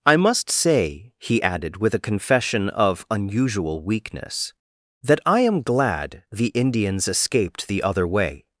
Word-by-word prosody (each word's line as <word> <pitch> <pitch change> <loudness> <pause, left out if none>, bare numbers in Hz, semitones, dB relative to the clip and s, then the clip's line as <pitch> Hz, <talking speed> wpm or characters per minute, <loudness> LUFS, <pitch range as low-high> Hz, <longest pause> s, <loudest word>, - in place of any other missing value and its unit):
I 150 +1 +8
must 220 +8 +3
say," 115 - +2
he 115 -1 0
added 90 -2 -2
with 110 +2 0
a - - 0
confession 110 0 0
of 95 -4 0
unusual 100 -6 -2
weakness, 110 +2 -5 0.5
"that 150 +1 +4
I 230 +4 +5
am 220 -9 +2
glad 120 - -1
the 115 +3 -1
Indians 110 -6 0
escaped - - 0
the 100 -2 -3
other 95 -2 0
way. 85 -6 -2
105 Hz, 145 wpm, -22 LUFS, 95-130 Hz, 0.5 s, I